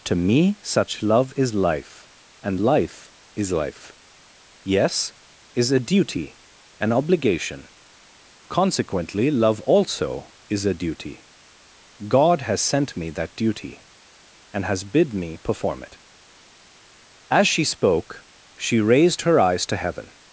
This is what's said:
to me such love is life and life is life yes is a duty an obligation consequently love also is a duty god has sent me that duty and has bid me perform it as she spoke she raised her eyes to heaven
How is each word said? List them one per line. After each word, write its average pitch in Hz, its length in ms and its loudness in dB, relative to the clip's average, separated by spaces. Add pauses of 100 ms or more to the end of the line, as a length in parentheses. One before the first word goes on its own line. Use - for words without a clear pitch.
to - 100 -2
me 127 460 2
such - 420 -2
love 120 340 2
is 127 160 0
life 85 560 -2 (320)
and 98 180 -4
life 107 540 0 (240)
is 98 180 -4
life 73 400 -6 (720)
yes 98 500 0 (420)
is 123 160 0
a 135 80 4
duty 143 600 -2 (400)
an 107 140 2
obligation 123 760 0 (800)
consequently 117 840 -2
love 110 320 2
also 80 680 0 (160)
is 101 180 -4
a 98 80 2
duty 82 540 -8 (800)
god 143 360 4
has 110 180 -2
sent 139 340 -2
me 82 160 -6
that 82 240 -8
duty 104 500 -4 (680)
and 98 120 -4
has 98 200 -4
bid 143 280 0
me 85 240 -6
perform 107 460 -4
it - 140 -20 (1300)
as 180 180 4
she - 180 0
spoke - 600 0 (320)
she - 240 0
raised 135 420 4
her 165 160 4
eyes 90 280 2
to 104 100 -4
heaven 85 360 -8 (200)